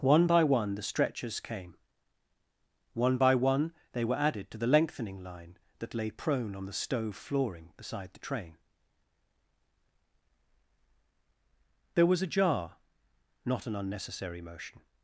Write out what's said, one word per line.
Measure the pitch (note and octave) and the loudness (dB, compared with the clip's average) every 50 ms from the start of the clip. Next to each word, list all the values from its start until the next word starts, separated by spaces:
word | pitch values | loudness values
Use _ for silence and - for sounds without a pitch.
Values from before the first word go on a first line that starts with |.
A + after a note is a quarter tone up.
One | C3+ C3 D3 D#3+ F3 | 6 6 6 6 6
by | E3+ F3+ E3+ D#3+ | 6 6 4 6
one | C#3+ C3+ A#2+ G#2+ G2+ G2+ | 4 2 2 2 -2 -4
the | G2 | -4
stretchers | F#2 - - - C#3 A#2+ - - - A#2 - - | -6 -6 0 0 0 0 -2 -8 -8 -8 -8 -10
came; | - - A#2 G2 F2+ F2 - _ _ _ _ _ _ _ _ _ _ _ _ _ _ _ _ _ _ _ _ _ _ _ _ | -10 -8 -10 -10 -10 -12 -18 _ _ _ _ _ _ _ _ _ _ _ _ _ _ _ _ _ _ _ _ _ _ _ _
one | A#2 A#2+ B2+ C3 A#2+ | 0 2 2 4 4
by | C3 C3 C3 | 4 4 6
one | B2 B2+ C3+ C3 C3+ D#3 E3 - _ _ _ | 4 4 2 2 2 0 -2 -4 _ _ _
they | - A#2+ A#2+ | -4 -2 0
were | A2 B2 | 0 0
added | B2+ D3 D3+ B2+ G#2 F#2+ _ | 0 0 -2 -2 -2 -10 _
to | - | -6
the | G#2+ A#2 | -4 2
lengthening | A#2+ C#3+ D3+ E3 D#3 - - A#2 G2 F#2+ F#2+ | 4 4 4 4 2 -4 -6 -6 -6 -6 -10
line | F#2 F#2 F2 F2 E2+ E2+ F2+ _ _ _ _ _ | -10 -10 -10 -12 -14 -16 -18 _ _ _ _ _
that | A#2 A2+ - | -10 -6 -4
lay | A2+ A2 A2 | -4 -4 -4
prone | - - - D#3+ C#3+ B2+ A#2+ G#2 G2 | -6 -4 -2 -2 0 0 -2 -4 -4
on | G2 F#2+ | -6 -8
the | F#2+ | -6
stove | F#2+ - - - C3+ A#2 A2 G#2+ G2+ | -6 -8 -4 -2 -2 -2 -2 -4 -6
flooring | - - - C#3 C#3 C3+ A2 F2 E2 D#2+ E2 _ | -8 -8 -2 0 0 0 0 -4 -8 -14 -18 _
beside | - - - - G2+ F#2+ F2+ - | -18 -12 -10 -8 -8 -8 -10 -14
the | - | -16
train. | - - C#3 A#2 F2+ E2 D#2+ _ _ _ _ _ _ _ _ _ _ _ _ _ _ _ _ _ _ _ _ _ _ _ _ _ _ _ _ _ _ _ _ _ _ _ _ _ _ _ _ _ _ _ _ _ _ _ _ _ _ _ _ _ _ _ _ _ _ _ _ _ _ _ _ _ _ _ _ | -8 -6 -6 -6 -6 -10 -16 _ _ _ _ _ _ _ _ _ _ _ _ _ _ _ _ _ _ _ _ _ _ _ _ _ _ _ _ _ _ _ _ _ _ _ _ _ _ _ _ _ _ _ _ _ _ _ _ _ _ _ _ _ _ _ _ _ _ _ _ _ _ _ _ _ _ _ _
There | F3 E3+ | 4 6
was | E3+ F3+ E3 | 6 4 2
a | F#3+ | 0
jar, | E3 - G3 G3 F3 C3+ F#2+ E2+ E2 - _ _ _ _ _ _ _ _ _ _ _ _ _ _ | -2 2 2 4 4 2 2 -2 -6 -10 _ _ _ _ _ _ _ _ _ _ _ _ _ _
not | B2 B2 G#2 - | -2 -2 -2 -2
an | A#2 G#2+ | -4 -4
unnecessary | G2+ G2 F#2+ G2+ G#2 - - - - G2 F2+ F2 F2 | -2 -2 -4 -6 -6 -8 -10 -10 -8 -8 -8 -8 -10
motion. | E2+ E2+ E2+ E2 - - _ - _ _ _ _ | -12 -12 -12 -12 -14 -16 _ -20 _ _ _ _